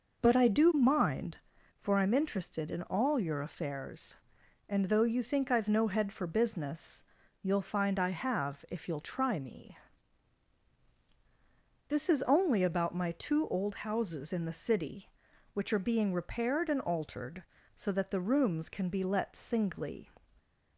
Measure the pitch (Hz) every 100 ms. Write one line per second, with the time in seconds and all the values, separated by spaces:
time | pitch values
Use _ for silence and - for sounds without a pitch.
0 | _ _ 233 247 247 202 330 302 247 294
1 | 180 127 170 - _ - _ _ - 196
2 | 196 254 311 202 - - 156 170 - 190
3 | 269 294 170 147 147 - 147 139 135 -
4 | - - _ _ _ _ - 202 185 214
5 | 233 240 - 277 262 240 214 214 226 202
6 | 208 - 175 214 233 - 143 160 - -
7 | _ _ _ _ 190 196 - 202 196 196
8 | 180 165 262 208 143 139 - 165 - 151
9 | - - 262 175 135 - - - - _
10 | _ _ _ _ _ _ _ _ _ _
11 | _ _ _ _ _ _ _ _ _ 294
12 | - 285 - 302 381 214 180 170 170 180
13 | 175 170 - 294 - 185 202 202 220 220
14 | 202 160 151 180 165 165 - 214 160 202
15 | - _ _ _ _ - - 208 190 226
16 | 208 180 - - 233 294 330 277 - 165
17 | 151 - 123 175 - _ _ - - 190
18 | 190 190 180 285 240 160 160 - 185 190
19 | 185 196 - - - 233 202 156 151 -
20 | - - _ _ _ _ _